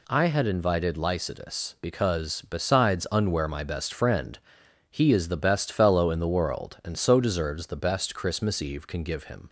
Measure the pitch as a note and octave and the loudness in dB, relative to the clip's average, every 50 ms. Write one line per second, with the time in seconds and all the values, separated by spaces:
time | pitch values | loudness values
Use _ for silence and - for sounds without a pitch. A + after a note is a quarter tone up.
0 | _ - B2+ C#3 E3+ F3 D3+ D3+ C3 G#2+ F#2+ F2+ E2+ F2+ F2 E2+ E2+ F2 D#2+ D#2+ | _ 0 2 2 2 4 2 2 2 2 0 2 2 2 2 2 2 0 0 0
1 | D#2 E2+ F2+ F2 - - - - - - - - - - - _ - E2+ - - | -2 -2 -2 -2 -6 -8 -10 -12 -12 -12 -10 -10 -10 -10 -10 _ -10 -10 -2 0
2 | G2+ F#2+ E2+ E2 D#2+ D#2+ - - - - F2 E2+ - - C#3 C3 A#2+ G#2+ F#2+ F2 | 0 2 2 0 -2 -4 -8 -10 -8 -8 -6 -6 0 4 4 4 6 4 2 0
3 | - - G#2 G#2+ G#2+ F#2+ E2+ D#2+ D#2 D#2 D#2 D2 D2 D2 E2 C#2 - - - - | -2 0 0 2 2 2 2 0 0 -2 -4 -6 -6 -6 -6 -6 -6 -8 -2 0
4 | A#2+ A#2+ A2 D#2+ B1+ G#1 - - _ _ - _ - _ _ _ _ _ - - | 2 2 2 0 -2 -6 -12 -16 _ _ -20 _ -20 _ _ _ _ _ -2 2
5 | D3+ D3+ A#2+ F#2+ E2+ E2 F2+ D#2 F2 F#2+ G2+ G2+ - - - - A2 G#2 F#2+ F2 | 4 4 4 4 2 0 -4 0 2 0 0 0 -2 -8 2 4 6 6 6 6
6 | F2 E2+ E2 E2 E2+ E2+ F2+ F2+ E2 C#2+ C2+ - - - - - - E2+ E2 E2 | 4 2 2 0 0 0 0 0 0 0 -2 -6 -8 -12 -14 -14 -10 -10 -8 -2
7 | - - B2 B2+ B2 A#2 F#2 F2 D#2 D2 D2 D#2+ - - - D2 - F2 F2 F2+ | 4 4 4 4 4 2 0 0 -2 -2 -4 -6 -8 -8 -8 -4 -2 -2 -2 -2
8 | - - - - - F#2 - - G#2+ G#2+ G2 - D2 C#2 C#2+ C#2+ - - - F2 | -6 -8 -8 -4 -4 -4 -2 0 -2 -2 -2 -2 -4 -6 -6 -8 -10 -8 -8 -6
9 | D#2+ D#2+ D#2+ C#2+ - - A1 - - - | -4 -4 -6 -6 -8 -12 -16 -16 -16 -18